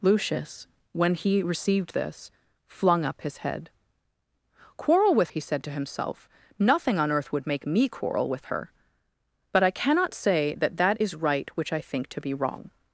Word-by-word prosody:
Lucius, 205 Hz, +2 st, +1 dB, 0.3 s
when 175 Hz, +1 st, +3 dB
he 195 Hz, +3 st, +1 dB
received 175 Hz, +2 st, 0 dB
this, -, -, -5 dB, 0.3 s
flung 175 Hz, -4 st, +2 dB
up 135 Hz, -, -5 dB
his 145 Hz, -1 st, -6 dB
head. -, -, -6 dB, 1.1 s
"Quarrel 370 Hz, +5 st, +5 dB
with," 175 Hz, -, +3 dB
he 160 Hz, -, -6 dB
said 145 Hz, -1 st, -3 dB
to 150 Hz, -, -7 dB
himself; 140 Hz, -1 st, -6 dB, 0.3 s
"nothing 255 Hz, -, +3 dB
on 150 Hz, -1 st, +2 dB
earth 150 Hz, -1 st, -1 dB
would 145 Hz, -2 st, -2 dB
make 145 Hz, -2 st, -3 dB
me 215 Hz, -, +3 dB
quarrel -, -, -2 dB
with -, -, -5 dB
her; -, -, -5 dB, 0.8 s
but 190 Hz, -, +5 dB
I 185 Hz, -, +6 dB
cannot 305 Hz, -, +2 dB
say 155 Hz, -7 st, +1 dB
that -, -, -1 dB
that 200 Hz, +5 st, +3 dB
is 200 Hz, -6 st, 0 dB
right 150 Hz, -3 st, 0 dB
which 160 Hz, -1 st, -3 dB
I 155 Hz, -, 0 dB
think 130 Hz, -1 st, -6 dB
to 150 Hz, -, -8 dB
be 140 Hz, -2 st, -4 dB
wrong." 135 Hz, -1 st, -4 dB
175 Hz, 175 wpm, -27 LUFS, 150-200 Hz, 1.1 s, I